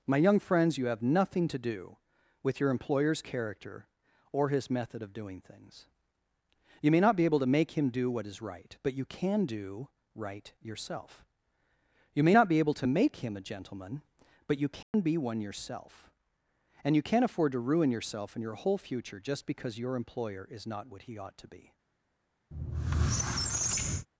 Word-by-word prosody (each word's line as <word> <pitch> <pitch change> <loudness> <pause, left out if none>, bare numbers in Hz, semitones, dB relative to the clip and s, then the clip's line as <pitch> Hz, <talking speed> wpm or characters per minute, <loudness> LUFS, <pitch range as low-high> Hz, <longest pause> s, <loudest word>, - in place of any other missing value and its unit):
My 135 - +3
young 200 +7 +7
friends, 165 -6 +3
you 125 - -1
have 120 -1 -3
nothing 175 +5 +3
to 145 -3 -5
do 115 -6 -7 0.4
with 135 -1 -2
your 140 -1 +3
employer's 145 +4 +1
character 115 -6 -8 0.4
or 140 +1 +1
his 140 -4 -1
method 120 -2 -4
of 100 -2 -13
doing 100 -5 -11
things. - - -22 0.9
You 150 - +5
may 165 - +7
not 225 +1 +6
be 170 - +4
able 150 -3 +4
to 130 - +1
make 150 +5 +3
him 150 -4 +1
do 125 0 -1
what 115 -4 -4
is 100 +2 -13
right, 95 -4 -12
but 140 -2 -1
you 135 -1 -5
can 195 +6 -1
do 105 - -8 0.3
right 100 -2 -11
yourself. 110 -2 -10 0.9
You 145 - +3
may 175 +6 +8
not 235 -2 +8
be 160 - +5
able 150 -2 +3
to 135 - -4
make 225 - +3
him 115 -5 -6
a 100 - -10
gentleman, 100 +7 -11 0.5
but 145 -1 +1
you 145 0 0
can 215 +9 -2
be 155 -2 +1
one 120 -8 -2
yourself; 100 -2 -10 0.7
and 145 +2 +3
you 150 - +4
can 230 - +3
not 245 -3 +3
afford 155 -6 +1
to 130 - -2
ruin 145 +3 +3
yourself 110 -2 -6
and 115 - -7
your 110 -1 -7
whole 195 +1 0
future 115 - -9
just 140 +7 -5
because 130 -6 -7
your 125 +2 -4
employer 115 -5 -7
is 110 -2 -13
not 105 -2 -8
what 95 0 -19
he 120 -3 -14
ought 95 -1 -13
to - - -18
be. - - -23
130 Hz, 185 wpm, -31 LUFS, 110-155 Hz, 0.9 s, may